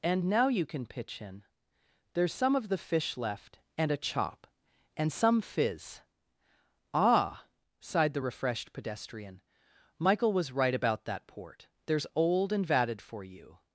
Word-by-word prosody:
And 180 +2 +2
now 215 +8 +4
you 220 -11 +1
can 140 -5 -7
pitch 120 -3 -9
in; 100 -1 -13 0.7
there's 175 -1 +2
some 260 +2 +2
of 225 -7 -2
the 195 - +1
fish 160 -5 -1
left 110 -4 -6 0.2
and 155 -2 +1
a 145 - +1
chop, 145 - -3 0.5
and 155 0 0
some 225 +6 +4
fizz. - - -3 0.9
Ah,' - - +4 0.4
sighed 155 -4 +2
the 140 - -2
refreshed 125 -2 -3
pedestrian, 105 -2 -10 0.6
'Michael 205 +5 +4
was 175 -8 0
right 130 -1 +2
about 115 -4 0
that - - -6
port; - - -16 0.2
there's 155 -2 0
old 180 +5 +2
and 200 -3 +1
vatted 120 -8 +2
for 105 -1 -12
you! 95 0 -18
155 Hz, 155 wpm, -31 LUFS, 120-185 Hz, 0.9 s, now